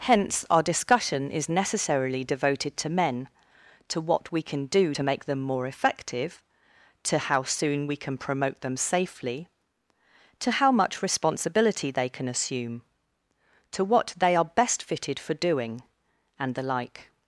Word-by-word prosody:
Hence 225 -6 +4
our 165 -1 +6
discussion 160 - +2
is 155 -1 -3
necessarily 155 - 0
devoted 140 +1 -1
to 155 - -2
men 155 -7 0 0.6
to 165 - -2
what 165 +1 0
we 165 -1 0
can 145 -2 -5
do 170 +1 +3
to 140 0 -2
make 140 +1 -1
them 140 -2 -2
more 130 -1 -2
effective, 135 - -2 0.6
to - - +2
how 130 - +1
soon 145 +1 0
we 145 0 -3
can 140 -2 -7
promote 135 0 -3
them 130 -1 -4
safely, 160 -3 -1 0.9
to 250 - +1
how 270 +2 +5
much 245 - +2
responsibility 175 -1 +1
they 125 -1 0
can 130 +1 -8
assume, 120 -1 -3 0.9
to 190 - -1
what 230 +3 +3
they 180 -1 +5
are 165 -1 +1
best 235 +1 +4
fitted 150 -4 -5
for 160 - -4
doing, 135 -9 -1 0.6
and 130 -2 -3
the 130 - -3
like. 130 -2 -5
145 Hz, 155 wpm, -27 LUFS, 130-175 Hz, 0.9 s, our